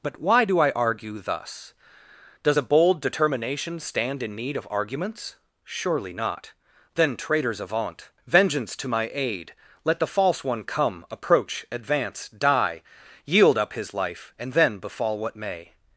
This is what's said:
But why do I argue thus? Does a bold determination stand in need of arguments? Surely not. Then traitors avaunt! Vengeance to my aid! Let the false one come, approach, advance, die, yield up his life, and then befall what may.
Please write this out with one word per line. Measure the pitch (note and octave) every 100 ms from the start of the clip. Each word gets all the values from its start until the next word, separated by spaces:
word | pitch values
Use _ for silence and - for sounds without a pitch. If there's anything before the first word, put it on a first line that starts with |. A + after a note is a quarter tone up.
But | D3 -
why | D#3+ A#3+
do | G#3 F3+
I | D3
argue | A#2+ A#2 A2+ A2 G#2+
thus? | F#2+ E2+ - - - _ _ - - - - _
Does | D3+ D3
a |
bold | A#2 D3+ F3 E3+
determination | B2+ - D#3 C3 A#2 C#3+ - E3
stand | - A#2 A#2+ C#3
in | A2+ G#2
need | B2+ C#3
of | -
arguments? | G#2 G#2 C#3 G3 A3 - - _ _
Surely | - - F#3 D3+ F#2+
not. | F2+ A2+ E2+ - _ _ _ _
Then | - D#3 A#2
traitors | - D#3 B2+ G2+
avaunt! | F#2+ A2 G2+ E2 - _ -
Vengeance | E3+ G3 C#3+ G#2+ -
to | C3+
my | A2+ A2
aid! | C#3 C3 F#2+ - - _ _
Let | D#3 E3
the | D#3
false | - F#3+ -
one | C3+ A2+
come, | G#2+ - C3+ F2+ -
approach, | - - E3 G#2 - -
advance, | A#2+ A2+ D3 G#2+ - -
die, | G#2+ C#3+ C3+ F#2+ E2 _ - - -
yield | - F#3 F3 A2
up | G#2+
his | A#2+ G2+
life, | G2+ F2+ F2 - -
and | B2+
then | D#3 D3 G2+
befall | G2+ - A2+ G#2+
what | A2 G#2+
may. | G#2 F2 E2 _ _